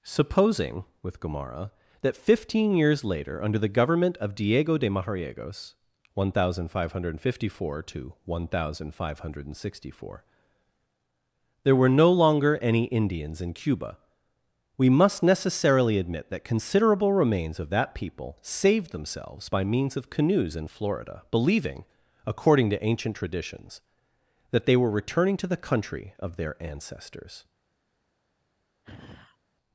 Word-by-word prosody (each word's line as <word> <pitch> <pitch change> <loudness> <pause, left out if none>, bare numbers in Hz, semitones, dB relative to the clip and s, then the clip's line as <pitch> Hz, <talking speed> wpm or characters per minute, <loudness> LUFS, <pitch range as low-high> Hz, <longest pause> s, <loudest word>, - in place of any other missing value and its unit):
Supposing, 175 - +1 0.2
with 90 -1 -10
Gomara, 75 +4 -9 0.3
that 135 - -1
fifteen 220 -2 +2
years 150 -4 +3
later, 80 -10 -5
under 105 +1 -1
the 110 - 0
government 165 - +2
of 105 -1 -6
Diego 130 +11 +1
de 120 - +1
Majariegos 95 -3 -7 0.4
(one 95 0 -1
thousand 90 -2 -1
five 85 -2 -4
hundred 85 -4 -6
fifty 120 -1 -4
four - - -7
to 65 - -13
one 85 -1 -6
thousand 75 -2 -6
five - - -7
hundred 75 -2 -12
sixty - - -10
four), - - -16 1.4
there 135 -1 +7
were 130 0 +6
no 160 +7 +7
longer 150 -3 +5
any 115 0 +2
Indians 90 -9 -3
in 85 -1 -7
Cuba, - - -4 0.8
we 130 -1 +5
must 195 +9 +5
necessarily 175 - +4
admit 85 -5 -6
that - - -9
considerable 200 - +3
remains 105 - +1
of - - -7
that - - 0
people - - -11
saved 200 -3 +2
themselves 75 0 -9
by 95 -1 -1
means 130 +6 -1
of 140 0 -7
canoes 150 - 0
in 80 -1 -8
Florida, - - -7
believing, 175 - 0 0.4
according 145 -8 +4
to 105 0 -3
ancient 110 -1 -2
traditions, - - -9 0.7
that - - 0
they 125 - +6
were 125 -2 +3
returning 170 - 0
to 190 - -5
the 180 -1 -2
country 110 - -4
of 90 -3 -9
their 80 -1 -8
ancestors. 75 -3 -13
115 Hz, 135 wpm, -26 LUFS, -, 1.4 s, there